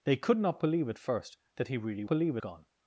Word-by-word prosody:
They 140 - +5
could 235 - +4
not 175 -5 +1
believe 160 -3 +2
at 110 - -5
first - - -4 0.2
that - - -1
he 130 0 -2
really 110 -2 -5
believe 160 -1 +2
gone. 90 -8 -9
135 Hz, 230 wpm, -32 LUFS, 110-165 Hz, 0.2 s, They